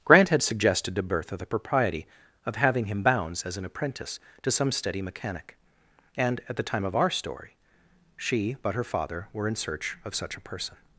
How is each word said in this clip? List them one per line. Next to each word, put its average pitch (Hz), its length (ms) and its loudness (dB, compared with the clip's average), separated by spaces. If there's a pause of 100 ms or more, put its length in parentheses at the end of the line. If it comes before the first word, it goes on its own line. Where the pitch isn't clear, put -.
Grant 180 260 10
had 151 120 4
suggested 101 540 2
to 98 80 0
Bertha 92 340 -4
the 92 80 -8
propriety 113 600 0 (380)
of 110 100 -4
having 127 300 2
him 101 200 -4
bounds 95 420 2
as 90 140 -6
an 95 80 -6
apprentice - 540 -8 (240)
to 135 80 0
some 135 200 0
steady 98 300 -4
mechanic; 92 560 -8 (580)
and, 123 340 0
at 120 80 -6
the - 60 -4
time 101 220 -2
of 95 100 -2
our 160 160 4
story, - 460 -8 (580)
she 117 480 -2
but 98 120 -2
her 120 80 -2
father 87 500 -4
were 107 140 -4
in 110 80 -2
search - 500 -6
of 101 100 -8
such - 220 -6
a - 40 -16
person. - 360 -10 (220)